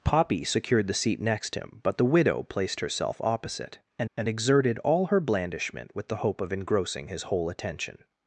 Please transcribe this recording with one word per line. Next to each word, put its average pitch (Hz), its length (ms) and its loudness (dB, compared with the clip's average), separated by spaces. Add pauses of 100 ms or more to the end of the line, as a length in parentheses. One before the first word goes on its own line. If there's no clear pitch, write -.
Poppy 151 400 2
secured 110 440 2
the 98 60 -2
seat - 280 0
next 110 340 -2
him, - 280 -10
but 98 140 0
the 120 80 4
widow 127 380 4
placed - 360 -4
herself - 420 -4
opposite, - 580 -4 (180)
and 117 180 -2
and 113 120 -2
exerted 117 520 4
all 170 280 2
her 196 120 4
blandishment 90 760 -2
with 101 140 -6
the 104 100 -4
hope 101 240 0
of 92 100 -4
engrossing 95 560 -2
his 90 180 -8
whole 85 260 -2
attention. - 480 -8 (280)